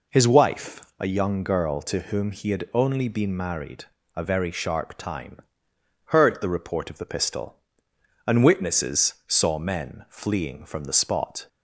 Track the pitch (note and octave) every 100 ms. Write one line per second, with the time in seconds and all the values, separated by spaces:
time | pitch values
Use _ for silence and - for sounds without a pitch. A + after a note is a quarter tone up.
0 | _ C#3 A#2+ C3+ A#2 - - - - _
1 | G2 F#2+ G2 G2 F#2+ F#2 D#2+ D2 - F#2+
2 | - G#2 G2+ G2 G#2 F#2+ F2+ A#2+ C3+ C3+
3 | B2+ G#2+ G2+ F#2 F2+ E2+ C#2 - - _
4 | _ - E2+ F#2+ F2 - F#2+ D#2+ - -
5 | F#2 D2 B1 - _ _ _ _ _ _
6 | - D#3+ C#3 G2 F#2+ F2 - E2 - -
7 | - - - - - _ _ _ _ _
8 | _ _ - A#2 C3 F#3+ F2+ - B1+ D2
9 | - - - - F2+ D#2 E2+ F2+ C2+ -
10 | - - G#2+ G2+ D2+ C2 - D#2+ C#2 -
11 | - F2 - - - _